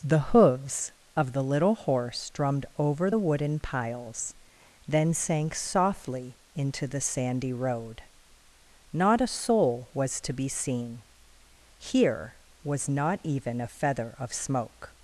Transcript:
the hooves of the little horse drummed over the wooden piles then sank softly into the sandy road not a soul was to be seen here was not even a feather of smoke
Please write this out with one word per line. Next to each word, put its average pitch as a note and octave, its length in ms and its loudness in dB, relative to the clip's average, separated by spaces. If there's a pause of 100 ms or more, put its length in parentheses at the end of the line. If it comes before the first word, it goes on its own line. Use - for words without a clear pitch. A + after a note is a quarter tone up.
the D#3 160 4
hooves C#3 720 4 (220)
of C3 180 0
the C3+ 100 0
little D3 320 2
horse B2 560 -2
drummed C#3 340 0 (120)
over D3 340 0
the G#3 120 2
wooden D3+ 400 0
piles A#2+ 760 -6 (520)
then D#3 280 4
sank D#3 400 0
softly C3 840 -2 (180)
into C#3 320 -2
the C3+ 140 -4
sandy B2+ 520 -2
road A#2+ 500 -4 (920)
not G3 280 4
a B3+ 60 2
soul C3+ 680 2
was C3+ 280 -2
to - 100 -4
be C3 160 -4
seen A#2+ 540 -4 (760)
here B2 580 0 (280)
was C#3+ 260 -2
not D3 340 0
even B2 380 -4
a A#2+ 60 -4
feather B2 520 -2
of B2 140 -8
smoke - 600 -6 (100)